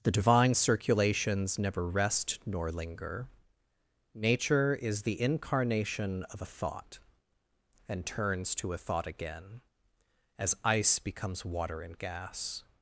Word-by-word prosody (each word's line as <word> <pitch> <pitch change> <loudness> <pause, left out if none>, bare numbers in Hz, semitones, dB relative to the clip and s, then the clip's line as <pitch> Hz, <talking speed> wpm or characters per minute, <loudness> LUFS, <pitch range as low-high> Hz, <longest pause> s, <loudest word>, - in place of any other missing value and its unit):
The - - +3
divine 120 +4 +6
circulations 105 -4 +3
never 95 -3 -2
rest 100 +4 +1
nor 85 -5 -3
linger. 85 +9 -8 0.9
Nature 125 +6 +3
is 110 -6 -3
the 110 0 -2
incarnation 115 -8 0
of - - -12
a - - -6
thought, - - -8 0.9
and 90 -1 -7
turns 95 -3 -2
to 90 - -3
a 85 - -4
thought - - -4
again, 90 +9 -10 0.8
as - - +2
ice 105 -1 +6
becomes 95 -2 -7
water 85 -2 -5
and 85 0 -13
gas. 90 -1 -6
100 Hz, 120 wpm, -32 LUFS, 90-115 Hz, 0.9 s, divine